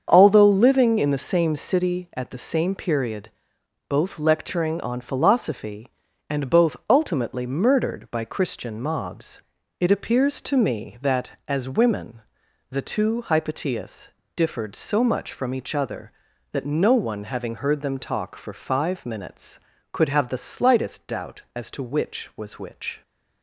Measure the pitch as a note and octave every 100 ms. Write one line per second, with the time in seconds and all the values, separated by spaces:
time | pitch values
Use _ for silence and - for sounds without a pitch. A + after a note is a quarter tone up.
0 | - F3+ G3+ G#3 G#3 G3 B3 C4 A#3+ A3+
1 | C#3+ C#3 - F3+ E3 D3+ - F3+ F3+ F3+
2 | F3+ - B2+ C3 - D#3+ F3 G3 - D3
3 | B2 G#2+ G2 _ _ _ _ _ _ C#3+
4 | F#3 - D3+ D#3 - F3 D#3+ E3 - B2
5 | - C3 E3+ A#3+ - C#3+ A2 G#2 A#2 _
6 | _ _ _ D3 C3+ E3+ E3 - - C4+
7 | D#4 C#3+ A#2+ B2 B2 C#3+ A3+ C#4 A#2+ -
8 | A#2+ A#2 A2+ - F#3 - A#2+ G#2+ C#3 D#3
9 | F#2 G#2+ - - _ _ _ _ F3 G3
10 | - A#3+ C#4 - - C4+ F3+ A2 G#2+ G#2+
11 | C3+ B2+ - - - C#3 B2+ C3+ A#3+ G2+
12 | - A#2 _ _ _ _ _ C3+ - -
13 | G#3+ A#3 - D#3 - - C#3+ A#2 G2 -
14 | - _ _ - D#3+ - A2 - - G#3
15 | B3 C#3+ - - B2 C3 - D3 C#3 G2+
16 | G#2+ _ _ _ _ D3+ D3 D3+ G3 B3+
17 | B2 G#2 G#2 B2+ A#2 A2+ C#3+ D3 C#3 C3+
18 | - A#2+ F2+ - - G2 - C3+ D#3+ F#3
19 | A#2+ A2 F2 - - - _ _ _ -
20 | D3+ D3 B2 B2+ - - A#3+ A#3+ G#2+ -
21 | - G#2+ E2+ - _ A#2+ A2+ - A#2+ D3
22 | - - - - G#2 - F#2 - - -
23 | _ _ _ _